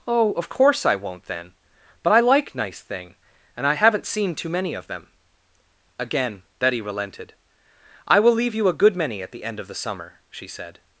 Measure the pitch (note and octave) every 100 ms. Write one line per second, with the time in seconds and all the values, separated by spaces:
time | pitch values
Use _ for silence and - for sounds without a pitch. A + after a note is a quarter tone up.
0 | - A#3+ G#3+ F3+ E3+ - C#4 C4+ D3 G2+
1 | G2 F2+ - F2 F2 _ _ _ _ _
2 | F3 A3 A#3+ C#4 D4 C3 G#2 - _ F#2
3 | F2+ _ _ _ _ - C#3 D3 A3 G#3
4 | - G#3+ G3 D#3+ E3 F3 F#3+ G2+ - F#2
5 | - _ _ _ _ _ _ _ _ -
6 | A#2+ C#3+ B2+ G2 _ _ B2+ B2 G#2 G2+
7 | G2+ F#2+ F#2 _ _ _ _ _ _ -
8 | - F#3 A3+ A#3 A#3+ G#3+ G3 D3+ G#3 F3+
9 | D3 G#2 F#2 - A2+ G#2+ G2 G2 A#2 F#2+
10 | F2 _ _ - F#2+ - F2 F2 _ _